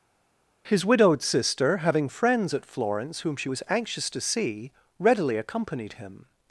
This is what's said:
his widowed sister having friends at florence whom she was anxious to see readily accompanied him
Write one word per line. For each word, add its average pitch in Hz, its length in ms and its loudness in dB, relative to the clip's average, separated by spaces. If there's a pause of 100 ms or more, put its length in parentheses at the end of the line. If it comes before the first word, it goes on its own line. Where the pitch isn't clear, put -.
(680)
his 185 160 2
widowed 202 380 6
sister 139 540 2
having 156 320 0
friends 226 480 0
at 127 100 -4
florence 110 560 -4
whom 151 160 -4
she - 140 -6
was 131 200 -6
anxious 202 420 -4
to 135 100 -8
see 123 500 -4 (300)
readily 175 360 4
accompanied 120 580 -6
him 95 320 -16 (240)